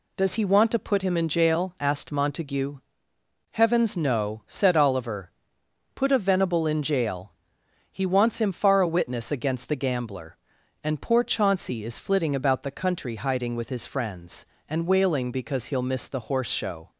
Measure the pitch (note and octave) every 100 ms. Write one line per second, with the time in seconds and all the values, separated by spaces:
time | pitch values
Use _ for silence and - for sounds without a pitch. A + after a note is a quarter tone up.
0 | _ - F#3+ - G3 G3 A3 A3+ - G3+
1 | F#3 F3 E3 E3+ E3 D#3+ F#3 _ C#3+ D3
2 | - C#3+ C#3+ C#3 C#3+ C#3 C#3 C#3+ _ _
3 | _ _ _ _ _ - A3+ A#3 A3+ F3
4 | D3 A2+ G#2 A2 _ - G3 D#3+ C#3+ C3
5 | A#2 G2+ F2+ _ _ _ _ _ _ -
6 | C4+ C4 F#3+ F#3 F#3 E3+ D#3+ D#3 D3 C#3
7 | A2+ F2+ G2 _ _ _ _ _ _ -
8 | F#3 F#3+ A3+ - G#3 - G3+ G3 E3+ E3+
9 | E3+ B2 - C#3 C3+ B2+ - C#3 C3 B2
10 | A2+ G2 D#2+ - _ _ _ _ D3+ D3+
11 | - A#3 A#3+ - G3+ F#3+ - A#2 G#2+ -
12 | - G3 D#3+ C#3 C3+ C3 C3+ - F#3 F3
13 | B2+ A2+ C3+ C3 A#2+ A#2+ A#2 B2 - C#3
14 | A2+ F2+ E2+ - - _ _ D#3+ E3+ F#3+
15 | F#3+ D3 B2 C3 B2 C3+ - C3 B2+ C3
16 | - B2+ - C3+ B2 - G#2 E2 -